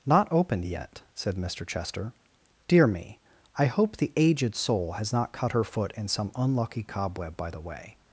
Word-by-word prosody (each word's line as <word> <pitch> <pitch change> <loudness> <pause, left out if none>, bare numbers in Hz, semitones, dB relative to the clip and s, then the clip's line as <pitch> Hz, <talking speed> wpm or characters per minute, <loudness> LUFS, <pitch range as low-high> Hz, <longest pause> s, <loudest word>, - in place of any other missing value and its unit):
'Not 155 +9 +6
opened 165 - +2
yet,' 85 -2 -9
said 100 -2 -4
Mister 90 -1 -5
Chester. 110 +5 -6 0.6
'Dear 170 -4 +9
me! 90 -6 -4 0.4
I 145 - +5
hope 210 - +2
the 150 - -1
aged 150 -8 +4
soul 90 -8 0
has 105 +2 -4
not 120 -1 0
cut 125 -2 -2
her 115 -2 +2
foot 105 -3 -3
in 105 -2 -5
some 100 0 -1
unlucky 125 -3 0
cobweb 95 -5 -6
by 85 -1 -7
the 85 - -11
way. 85 0 -13
110 Hz, 185 wpm, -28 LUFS, 95-135 Hz, 0.6 s, Dear